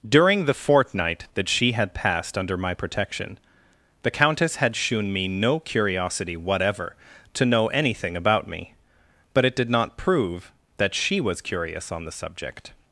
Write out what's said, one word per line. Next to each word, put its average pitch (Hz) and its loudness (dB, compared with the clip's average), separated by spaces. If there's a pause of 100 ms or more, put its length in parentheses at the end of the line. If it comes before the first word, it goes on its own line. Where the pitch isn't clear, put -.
During 175 6
the 139 2
fortnight 101 0
that 98 -2
she 123 2
had 107 -2
passed 87 -2
under 92 -2
my 90 -2
protection, 98 -6 (640)
the - 0
countess 156 2
had 120 0
shewn 107 -2
me 95 -2
no 110 0
curiosity 92 -2
whatever 92 -2 (380)
to - 0
know 117 4
anything 113 -2
about 104 2
me, 85 -12 (580)
but 127 6
it 127 2
did 120 0
not 117 0
prove 98 0 (260)
that 98 2
she - -2
was 101 -2
curious 85 -6
on 82 -6
the 80 -10
subject. - -12 (180)